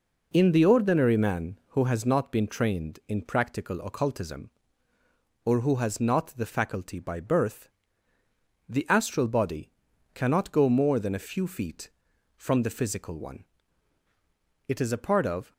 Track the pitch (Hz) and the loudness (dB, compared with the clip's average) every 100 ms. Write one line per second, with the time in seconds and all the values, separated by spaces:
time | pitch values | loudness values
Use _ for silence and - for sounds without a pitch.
0 | _ _ _ 165 185 160 160 247 202 170 | _ _ _ 4 6 6 6 6 4 4
1 | 123 113 104 90 82 101 _ 139 127 117 | 4 4 2 0 -6 -10 _ -2 0 0
2 | 123 135 - 113 107 - 117 92 78 78 | 2 0 0 -2 -2 -2 -2 -2 -6 -12
3 | - 107 - 127 117 - - 90 - - | -6 -6 -2 -2 -2 -6 -8 -8 -8 -4
4 | 143 - 85 69 - _ _ _ _ _ | -4 -4 -10 -10 -14 _ _ _ _ _
5 | _ _ _ _ - 120 131 127 117 - | _ _ _ _ 0 0 2 0 -2 0
6 | 117 135 - 120 110 - 110 101 - 92 | 0 0 -2 -10 -6 -4 -4 -4 -8 -10
7 | 85 85 95 165 110 - - _ _ _ | -8 -10 0 0 0 -4 -20 _ _ _
8 | _ _ _ _ _ _ - 123 - 202 | _ _ _ _ _ _ -4 -4 2 2
9 | - - 120 117 98 78 - _ _ _ | 2 -2 0 0 0 -4 -12 _ _ _
10 | _ - 123 165 196 156 139 123 143 131 | _ -4 0 0 0 2 4 4 4 0
11 | 101 98 - - 180 - 90 - - _ | -2 -6 -6 -6 -6 -4 -8 -8 -20 _
12 | _ _ _ _ - 127 113 - 117 95 | _ _ _ _ -2 0 0 -4 -6 -6
13 | - 80 69 - - _ _ _ _ _ | -8 -10 -12 -14 -20 _ _ _ _ _
14 | _ _ _ _ _ _ - 123 117 117 | _ _ _ _ _ _ -8 -4 -2 -2
15 | - 202 117 87 - | 0 0 0 -4 -8